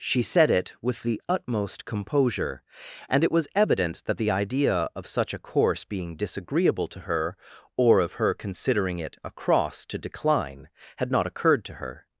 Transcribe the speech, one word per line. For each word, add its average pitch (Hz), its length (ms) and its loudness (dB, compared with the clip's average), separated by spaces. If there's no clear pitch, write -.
She - 200 0
said 156 260 4
it 92 320 2
with 123 220 -4
the 117 260 -2
utmost 113 560 -4
composure, 104 760 -2
and 139 160 2
it - 80 2
was 165 220 2
evident 123 520 2
that 104 120 -2
the 104 140 2
idea 101 640 0
of 95 100 -10
such - 260 -2
a 98 60 -6
course 98 480 0
being 87 300 -4
disagreeable 98 720 -2
to 95 140 -14
her, 82 360 -2
or 117 220 8
of 85 140 0
her 104 200 0
considering 98 640 -2
it 80 260 -8
a - 60 -8
cross - 560 -2
to 98 140 -8
decline, 80 680 -4
had 123 140 -4
not 107 160 0
occurred 139 380 0
to 80 100 -12
her. 65 320 -10